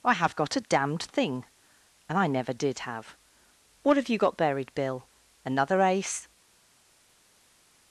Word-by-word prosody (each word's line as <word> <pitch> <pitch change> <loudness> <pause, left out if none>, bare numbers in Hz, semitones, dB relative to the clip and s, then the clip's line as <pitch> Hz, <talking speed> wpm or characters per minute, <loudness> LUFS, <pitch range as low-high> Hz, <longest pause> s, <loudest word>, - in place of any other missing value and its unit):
"I 245 - +6
have 165 -8 +1
got 155 -2 -1
a 275 - +1
damned 155 - +1
thing, 130 - -2 0.6
and - - -1
I 195 -2 +4
never 130 -2 -1
did 130 +1 -2
have. 115 -2 -10 0.6
What 290 +1 +6
have 270 -3 0
you 230 -3 +2
got 195 -3 +2
buried, 140 -5 0
Bill, 130 -2 -4 0.4
another 135 +9 +2
ace?" 190 0 +1
155 Hz, 145 wpm, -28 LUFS, 130-195 Hz, 0.6 s, I